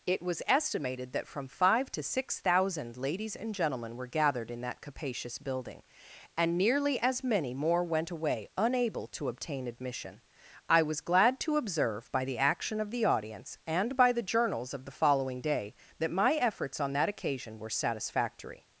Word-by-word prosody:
It 180 Hz, 0 st, +1 dB
was 175 Hz, -2 st, -2 dB
estimated 130 Hz, -, +1 dB
that -, -, -3 dB
from 140 Hz, -2 st, -8 dB
five 190 Hz, -, +3 dB
to -, -, -3 dB
six 260 Hz, 0 st, -2 dB
thousand 175 Hz, -10 st, +1 dB
ladies 180 Hz, +12 st, -3 dB
and 220 Hz, +2 st, -6 dB
gentlemen 130 Hz, -, -2 dB
were 125 Hz, +1 st, -7 dB
gathered 130 Hz, -4 st, +1 dB
in 120 Hz, 0 st, -7 dB
that 125 Hz, 0 st, -6 dB
capacious 135 Hz, -4 st, -6 dB
building; 130 Hz, -3 st, -6 dB, 0.5 s
and 170 Hz, +1 st, +2 dB
nearly 265 Hz, +7 st, +3 dB
as 255 Hz, +2 st, +1 dB
many 200 Hz, -, 0 dB
more 165 Hz, +6 st, +2 dB
went 165 Hz, -1 st, -1 dB
away 160 Hz, -3 st, -2 dB
unable 240 Hz, +2 st, +1 dB
to 145 Hz, -, -6 dB
obtain 130 Hz, +1 st, -5 dB
admission. 125 Hz, +1 st, -8 dB, 0.5 s
I 165 Hz, -, +7 dB
was 155 Hz, -1 st, -1 dB
glad 200 Hz, +11 st, +5 dB
to 310 Hz, -1 st, +1 dB
observe 160 Hz, -, -1 dB
by 130 Hz, 0 st, 0 dB
the 130 Hz, -3 st, -4 dB
action 140 Hz, +10 st, +2 dB
of 215 Hz, -1 st, -2 dB
the 235 Hz, 0 st, 0 dB
audience, 110 Hz, -2 st, -1 dB
and 190 Hz, +11 st, 0 dB
by 250 Hz, -1 st, +7 dB
the 240 Hz, -1 st, -1 dB
journals 185 Hz, -, 0 dB
of 135 Hz, -1 st, -8 dB
the 135 Hz, -, -13 dB
following 135 Hz, -4 st, +3 dB
day, 125 Hz, -8 st, -2 dB, 0.2 s
that 160 Hz, 0 st, +1 dB
my 195 Hz, -, +4 dB
efforts 230 Hz, -, -1 dB
on 140 Hz, -1 st, -1 dB
that 145 Hz, +6 st, +2 dB
occasion 130 Hz, -, -5 dB
were 110 Hz, +1 st, -8 dB
satisfactory. 110 Hz, -1 st, -2 dB
155 Hz, 180 wpm, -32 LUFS, 130-210 Hz, 0.5 s, I